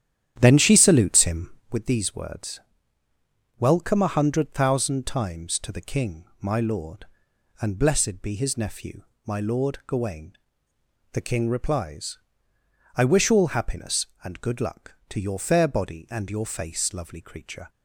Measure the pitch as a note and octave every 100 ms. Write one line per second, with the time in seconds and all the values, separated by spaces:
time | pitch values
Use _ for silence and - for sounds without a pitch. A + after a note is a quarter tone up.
0 | _ _ _ - A#2+ C#3+ - G#3+ - D3
1 | F#2+ - - E2 F2 - _ A#2 - A#2+
2 | G2 - D#2+ - - - _ _ _ _
3 | _ _ _ _ _ _ A#2+ E3+ - G3+
4 | F#3 - D3 D#3 D3 - C3+ C3+ - C3+
5 | B2 C#3 G2+ E2 E2+ - - F#2+ - C#3
6 | A#2 D#2+ - _ G2 A2+ A2+ G#2+ D#2 F#2
7 | - _ _ _ _ _ A2 F#2+ C#3+ D3
8 | - F#2 G#2 G2+ C3+ - G#2+ - F2+ -
9 | _ _ - G#2 G#2 B2 C3+ - - C3
10 | A2+ D#2+ D#2+ _ _ _ _ _ _ _
11 | _ - - B2 A#2 B2 - D3 E2 D2+
12 | - - _ _ _ _ _ _ _ -
13 | B2+ G3 - A3 E3 B2 - - - -
14 | - _ F#2+ F2 A#2+ A#2+ A2 - - _
15 | _ - G2 F#2+ - E3+ D#3+ A#2 F#2 E2
16 | - A2+ F#2+ G#2 A2 - E2 - - F#2
17 | E2+ E2 - D#2+ - - E2+ _